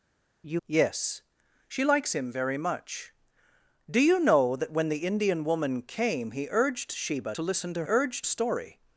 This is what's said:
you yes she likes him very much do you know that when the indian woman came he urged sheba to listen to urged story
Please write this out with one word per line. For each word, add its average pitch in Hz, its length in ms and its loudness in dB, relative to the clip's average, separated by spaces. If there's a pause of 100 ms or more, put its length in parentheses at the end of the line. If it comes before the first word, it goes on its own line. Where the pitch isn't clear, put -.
(460)
you 165 200 -4
yes - 560 0 (460)
she 262 160 -4
likes 285 280 2
him 127 200 -4
very 131 240 0
much - 560 -6 (760)
do 214 140 2
you 349 180 6
know 143 380 6
that 151 140 -2
when 160 180 0
the 151 160 -2
indian 190 400 0
woman 147 380 0
came 151 480 -4
he 139 180 -6
urged 247 420 -2
sheba 113 440 -6
to 165 80 -4
listen 180 320 -4
to 165 100 -4
urged 247 420 -2
story 170 560 -4 (160)